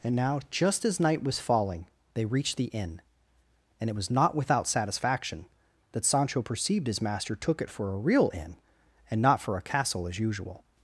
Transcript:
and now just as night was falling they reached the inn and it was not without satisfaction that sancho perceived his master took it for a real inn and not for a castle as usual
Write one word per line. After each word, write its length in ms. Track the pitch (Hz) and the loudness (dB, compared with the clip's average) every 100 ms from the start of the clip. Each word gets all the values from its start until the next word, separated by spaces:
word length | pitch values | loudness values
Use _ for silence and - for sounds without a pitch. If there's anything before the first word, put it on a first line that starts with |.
and 120 | 123 | 0
now 240 | 123 131 143 135 | 2 2 0 -4
just 340 | - 185 196 | 0 2 2
as 160 | 226 185 | 0 2
night 240 | 160 156 | 2 2
was 160 | 139 - | 0 -4
falling 460 | - 117 98 85 87 _ _ | 2 2 2 -4 -10 _ _
they 100 | 117 | -4
reached 320 | 110 131 143 - | 0 0 0 -2
the 80 | |
inn 360 | 123 110 90 80 _ _ _ _ _ _ _ _ | -2 -2 -6 -8 _ _ _ _ _ _ _ _
and 100 | 113 | -4
it 60 | |
was 160 | 104 92 | -4 0
not 260 | 127 135 | 2 2
without 320 | 151 131 127 - | 2 2 2 2
satisfaction 800 | 123 104 - 120 131 - 82 85 _ _ _ _ | -2 -2 -2 -2 -2 -4 -10 -14 _ _ _ _
that 140 | - | -4
sancho 360 | - 139 143 135 | 2 2 2 0
perceived 460 | 113 123 - 208 120 | -2 -4 0 0 0
his 140 | 104 | -2
master 340 | 107 104 - | -2 -2 -4
took 260 | 107 - 156 | -2 -2 -2
it 80 | - | -4
for 220 | - 98 | -4 -4
a 60 | 98 | -2
real 340 | 131 269 165 | 2 4 4
inn 220 | - 80 85 _ _ _ _ _ | 0 -12 -16 _ _ _ _ _
and 100 | 113 | 2
not 200 | 127 135 | 4 4
for 160 | - 95 | 0 -4
a 40 | |
castle 460 | - 143 131 92 87 | -2 -2 -2 -4 -4
as 120 | 87 | -2
usual 440 | 110 101 90 98 _ _ | -2 -2 -8 -12 _ _